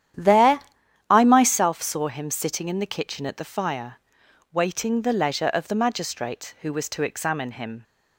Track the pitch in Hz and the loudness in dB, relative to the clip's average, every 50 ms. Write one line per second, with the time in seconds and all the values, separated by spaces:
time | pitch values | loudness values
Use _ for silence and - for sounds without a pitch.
0 | _ _ _ - 170 196 208 220 233 262 285 277 - _ _ _ _ _ _ _ | _ _ _ 0 2 4 6 8 8 6 4 2 -4 _ _ _ _ _ _ _
1 | _ _ 196 220 240 240 247 262 247 - - - 190 170 160 - - - - 156 | _ _ 6 6 8 8 8 6 6 4 2 2 0 0 0 -2 -8 -8 -4 -4
2 | 151 147 120 147 147 151 - - - 156 - - 170 170 175 196 202 - - - | -4 -4 -6 -8 -8 -8 -6 -4 -4 -6 -6 -6 -6 -6 -4 -4 -6 -6 -6 -8
3 | - - - - 139 135 - - - - - 214 190 175 143 127 120 120 120 _ | -8 -8 -8 -8 -8 -8 -8 -10 -14 -8 -6 -4 -4 -4 -4 -6 -10 -12 -16 _
4 | _ _ _ _ _ _ _ _ _ _ - 170 175 185 - - - 226 233 233 | _ _ _ _ _ _ _ _ _ _ -2 0 0 0 -2 -4 -4 -2 -2 0
5 | 214 240 240 202 156 143 139 - 127 131 - 170 170 - 208 214 233 240 233 - | 0 0 0 0 0 0 -2 -2 -2 0 -2 -2 -4 -2 -2 0 0 -2 -2 -4
6 | 165 - - - 120 117 123 _ - - - _ - 156 143 151 147 - - - | -8 -8 -8 -8 -8 -8 -8 _ -14 -20 -18 _ -8 -6 -6 -6 -6 -8 -4 -4
7 | 147 - _ - - 160 160 151 131 123 117 120 120 113 113 117 113 _ _ _ | -4 -4 _ -4 -4 -4 -4 -4 -6 -8 -10 -10 -10 -10 -12 -14 -18 _ _ _
8 | _ _ _ | _ _ _